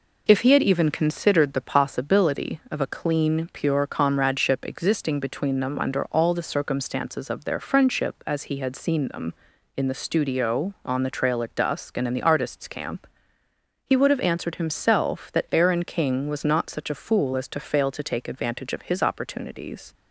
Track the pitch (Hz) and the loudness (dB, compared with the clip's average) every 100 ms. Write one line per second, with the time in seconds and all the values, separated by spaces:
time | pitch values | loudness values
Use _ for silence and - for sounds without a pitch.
0 | _ _ - 208 247 277 226 170 160 - | _ _ 4 6 8 6 6 4 2 2
1 | 151 - 208 180 143 139 - 143 139 - | 0 4 4 6 4 0 2 2 2 -2
2 | 143 202 170 147 - 160 - 147 139 - | 2 4 4 0 -6 -8 -8 -6 -4 -2
3 | 165 160 156 160 165 - 147 139 143 - | 0 2 2 2 -2 -4 0 0 0 0
4 | 143 139 135 135 - 135 - - 170 220 | 2 2 0 0 0 0 -4 -2 -2 0
5 | - 147 139 - 139 135 131 147 143 139 | -2 -2 -4 -4 -2 0 -2 -2 -2 -2
6 | 139 160 170 175 165 147 139 139 - 131 | -2 2 2 0 -2 -4 -2 -4 -4 -6
7 | 127 - 139 110 - 80 - 269 262 - | -6 -8 -6 -6 -4 -6 0 2 2 0
8 | - - - 147 - 139 131 131 - 165 | -4 -4 -6 -6 -4 -6 -4 -4 -2 0
9 | 135 - 82 - _ _ _ - 135 131 | -2 -4 -8 -10 _ _ _ -4 -4 -4
10 | - 160 135 127 117 120 190 - - 127 | -2 -2 0 0 0 0 -4 -8 -4 -2
11 | 131 - 127 120 117 - 85 156 - - | -2 0 0 0 -4 -2 -2 -2 -6 -4
12 | 123 123 - 156 127 - - - 76 - | -2 0 2 2 -2 -8 -14 -10 -8 -10
13 | - _ _ _ _ _ _ _ _ 262 | -12 _ _ _ _ _ _ _ _ 2
14 | 277 277 180 170 - - 165 - - 190 | 4 4 0 0 -4 -4 -4 -2 2 2
15 | 76 - - - - 160 180 175 170 - | 2 -4 -4 -4 0 2 4 2 -2 -2
16 | 143 127 143 147 147 156 - - - 147 | 0 0 -2 -2 0 0 0 -8 -8 -8
17 | - 220 135 131 - 143 - 147 139 - | 0 0 2 -2 -4 -10 -2 0 0 -2
18 | 143 120 - 127 123 - 127 - - 185 | -4 -4 -4 -6 -4 -4 -8 -8 -4 0
19 | - - 127 - - - 76 - - _ | 0 -2 -8 -8 -10 -10 -10 -12 -14 _
20 | _ | _